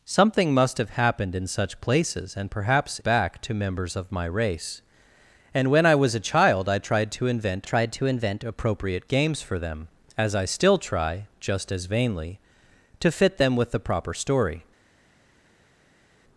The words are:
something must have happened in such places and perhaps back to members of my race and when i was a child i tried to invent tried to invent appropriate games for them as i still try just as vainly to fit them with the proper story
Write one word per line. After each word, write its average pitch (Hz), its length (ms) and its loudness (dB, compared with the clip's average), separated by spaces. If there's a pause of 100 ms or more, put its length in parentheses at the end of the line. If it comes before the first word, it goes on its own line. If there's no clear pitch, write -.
something 196 480 4
must 127 240 4
have 113 140 -4
happened 113 440 0
in 92 120 -4
such - 320 -4
places 120 560 -2
and 98 160 -6
perhaps 123 500 -2
back 107 440 0
to 120 100 -6
members 92 420 -4
of 90 160 -6
my 87 140 -4
race 87 560 -4 (720)
and 131 160 2
when 156 160 6
i 160 100 8
was 135 200 2
a 113 60 -2
child 104 480 2
i 101 100 2
tried 107 340 0
to 123 140 -2
invent 107 400 -2
tried 117 320 0
to 131 120 -2
invent 113 380 -2
appropriate 101 640 -2
games 151 340 0
for - 160 -6
them 80 300 -6 (300)
as 107 180 0
i 95 80 0
still 190 340 2
try 90 500 -4 (120)
just 98 320 -4
as 90 140 -6
vainly 98 560 -4 (580)
to 170 120 2
fit 190 260 2
them 131 180 4
with 120 160 0
the 117 80 -2
proper 87 340 -4
story 95 520 -2 (1700)